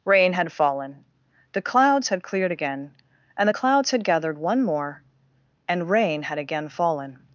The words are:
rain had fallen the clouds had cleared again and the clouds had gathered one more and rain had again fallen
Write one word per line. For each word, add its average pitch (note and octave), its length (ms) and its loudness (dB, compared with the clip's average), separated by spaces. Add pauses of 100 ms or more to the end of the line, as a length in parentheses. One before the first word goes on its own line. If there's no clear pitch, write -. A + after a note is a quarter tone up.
rain F#3+ 280 4
had F3 220 -2
fallen C#3 500 -2 (500)
the G3 80 -4
clouds C4+ 480 2
had F#3 140 -4
cleared F#3+ 300 -2
again C#3 400 -6 (440)
and G#3 120 2
the G#3+ 40 4
clouds C4+ 420 0
had A#3 120 -2
gathered D#3+ 340 0
one G#3 260 0
more D3+ 380 -4 (680)
and F3 220 -2
rain F3+ 340 0
had D3+ 140 -6
again D3+ 300 -6
fallen D3 520 -4 (140)